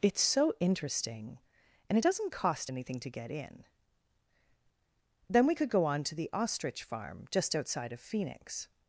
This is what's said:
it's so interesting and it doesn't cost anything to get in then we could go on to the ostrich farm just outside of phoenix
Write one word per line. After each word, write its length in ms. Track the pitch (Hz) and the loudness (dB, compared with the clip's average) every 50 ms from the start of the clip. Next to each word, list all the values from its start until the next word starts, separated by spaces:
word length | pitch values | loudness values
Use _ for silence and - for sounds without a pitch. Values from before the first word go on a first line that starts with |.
it's 200 | - 202 - - | 4 2 4 4
so 320 | - - - 269 294 320 - _ | 0 2 4 4 4 4 4 _
interesting 760 | 180 180 190 - 156 135 - - - 120 113 110 107 113 120 - _ _ _ _ _ _ _ _ _ | 2 2 2 0 -2 -4 -4 -4 -4 -6 -8 -8 -10 -12 -12 -14 _ _ _ _ _ _ _ _ _
and 100 | _ - | _ 2
it 60 | 220 | 4
doesn't 300 | 220 339 381 - 440 381 | 6 4 2 2 -4 -4
cost 400 | - - - 180 - - - - | -4 0 2 2 2 0 -4 -6
anything 320 | 131 127 127 - 127 123 | -6 -6 -6 -6 -6 -6
to 80 | - 135 | -6 -8
get 220 | - 123 117 117 | -8 -8 -8 -6
in 340 | 143 151 123 - - - - _ _ _ _ _ _ _ _ _ _ _ _ _ _ _ _ _ _ _ _ _ _ _ _ _ _ _ _ _ _ _ _ - | -8 -8 -8 -10 -14 -18 -20 _ _ _ _ _ _ _ _ _ _ _ _ _ _ _ _ _ _ _ _ _ _ _ _ _ _ _ _ _ _ _ _ 4
then 180 | 185 240 254 | 6 6 6
we 80 | 294 | 6
could 160 | 339 - 311 240 | 4 2 0 2
go 160 | - 190 165 | 4 4 4
on 180 | 147 143 147 143 | 4 2 0 -2
to 100 | - 156 | -4 -4
the 140 | 160 160 - | -6 -6 -4
ostrich 500 | - 196 233 220 - - - 135 - - | -2 -2 -2 -2 -2 -4 -6 -6 -6 -8
farm 440 | - - 117 113 104 71 92 - - - | -10 -8 -8 -8 -8 -10 -12 -12 -12 -2
just 240 | - 190 175 - - | -2 0 0 2 -2
outside 380 | 156 131 - - 143 120 120 | -2 -2 -2 -6 -6 -6 -8
of 80 | 117 123 | -8 -12
phoenix 640 | - - - 214 190 135 - - - - - - - _ _ _ _ | -8 -4 -2 -2 -2 -4 -6 -12 -14 -12 -12 -12 -12 _ _ _ _